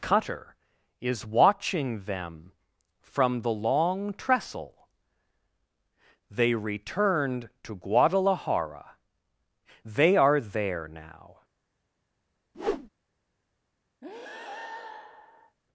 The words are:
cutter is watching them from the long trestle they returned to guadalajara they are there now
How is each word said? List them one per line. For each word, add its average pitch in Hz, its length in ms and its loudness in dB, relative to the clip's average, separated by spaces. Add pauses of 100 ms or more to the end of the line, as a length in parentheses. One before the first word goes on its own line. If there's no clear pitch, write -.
cutter - 540 0 (440)
is 120 280 -2
watching 127 720 2
them 90 520 -8 (460)
from 123 440 0
the 117 80 0
long 160 640 0
trestle - 760 -4 (1400)
they 117 260 2
returned 127 960 -2 (140)
to 110 120 -10
guadalajara 117 1200 0 (840)
they 139 320 4
are 147 240 6
there 98 480 -2
now 80 520 -16 (4000)